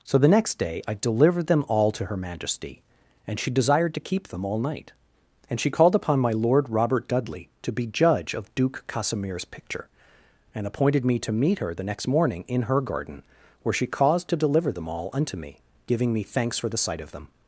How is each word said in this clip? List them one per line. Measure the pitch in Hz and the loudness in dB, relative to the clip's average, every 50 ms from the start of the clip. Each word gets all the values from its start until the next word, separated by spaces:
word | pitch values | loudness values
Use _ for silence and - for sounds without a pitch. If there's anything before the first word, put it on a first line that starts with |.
| _ | _
So | - - | 2 4
the | 135 131 | 6 8
next | 151 190 180 220 - - | 8 8 6 4 0 -4
day | - 98 82 82 - - | -4 -4 -4 -4 -6 -6
I | - 107 | -6 -6
delivered | 101 - 120 110 113 143 175 175 175 160 | -2 -2 0 4 6 6 6 6 2 0
them | - 170 151 - | 2 2 0 2
all | - 113 107 107 107 107 | 2 2 4 4 2 2
to | - 101 | -2 -6
her | - 107 | -6 -4
majesty, | 92 92 90 87 80 - - - - - 71 65 _ _ _ _ _ _ _ _ _ _ | -6 -6 -8 -8 -8 -6 -8 -8 -8 -10 -12 -12 _ _ _ _ _ _ _ _ _ _
and | - 107 - | -8 -8 -4
she | - 135 | -4 -2
desired | 120 131 120 127 143 160 170 165 160 | 0 2 2 4 2 2 2 0 -4
to | 151 | -6
keep | - - 190 190 - - | -6 -4 -4 -4 -4 -6
them | - 90 98 | -8 -6 -4
all | 98 104 110 | -2 -2 -2
night; | 117 151 165 - - - _ _ _ _ _ _ _ _ _ _ _ | -2 -4 -6 -8 -14 -18 _ _ _ _ _ _ _ _ _ _ _
and | _ 123 117 | _ -6 -2
she | - 147 | -2 -2
called | - - 160 175 185 | 4 6 6 6 6
upon | 208 - - 147 135 | 4 2 2 2 2
my | 127 120 | 2 2
lord | 110 110 113 117 127 143 139 120 | 2 2 2 4 4 2 2 2
Robert | 110 110 117 113 131 117 113 | 0 0 2 2 0 -2 0
Dudley | - 123 127 117 90 80 87 85 _ _ _ | 0 -2 -2 -2 -2 -12 -12 -14 _ _ _
to | - - | -8 -6
be | 110 127 120 | -4 -4 -6
judge | 113 - - 165 170 156 92 82 - - | -4 0 2 4 4 4 2 -2 -6 -8
of | - 101 _ _ | -8 -10 _ _
duke | - 127 131 131 - _ | 0 0 0 0 -6 _
Casimir's | - - 117 107 - 113 104 98 95 92 85 - | -8 -6 -4 -4 -4 -4 -4 -4 -4 -6 -6 -8
picture, | _ - - _ _ - - - _ _ _ _ _ _ _ _ _ _ _ _ _ _ | _ -16 -20 _ _ -10 -10 -10 _ _ _ _ _ _ _ _ _ _ _ _ _ _
and | 110 101 | -6 -6
appointed | 101 - - 139 139 143 139 120 | -6 0 2 2 2 4 2 2
me | 127 123 113 | 2 0 0
to | - - | 0 -2
meet | 107 110 131 165 208 - | 0 0 2 0 0 0
her | 107 85 85 | -2 -6 -4
the | - 95 | -4 -4
next | 101 101 - - | -4 -4 -4 -2
morning | 123 135 156 170 131 92 85 - | 0 2 2 2 2 -2 -4 -8
in | - 123 127 117 | -4 -2 -2 0
her | 104 131 139 | 0 0 0
garden, | 135 - 85 69 73 82 73 71 _ _ _ _ _ _ _ _ | 0 -2 -4 -6 -6 -8 -12 -16 _ _ _ _ _ _ _ _
where | _ 113 107 | _ -2 -2
she | - 131 | -2 -2
caused | - - - 139 143 165 180 - - | -4 2 2 4 4 4 2 0 -2
to | 175 151 | 0 0
deliver | 156 143 143 160 175 147 | 2 2 2 2 2 0
them | 90 85 80 82 | -4 -4 -8 -6
all | 82 82 87 - - | -6 -6 -6 -4 -2
unto | 135 151 - - | -2 -2 -2 -4
me, | 90 78 73 71 _ _ _ _ _ _ | -8 -10 -12 -14 _ _ _ _ _ _
giving | - 123 113 123 120 | -2 0 0 0 0
me | 113 110 101 | 0 -2 -4
thanks | - - 131 117 120 - | -2 -2 -2 -2 -2 -4
for | - - 107 | -4 -4 -4
the | 113 | -4
sight | - - - 82 80 | -4 -4 -4 -6 -8
of | 80 - | -10 -12
them. | - 76 73 - _ _ _ | -14 -16 -16 -16 _ _ _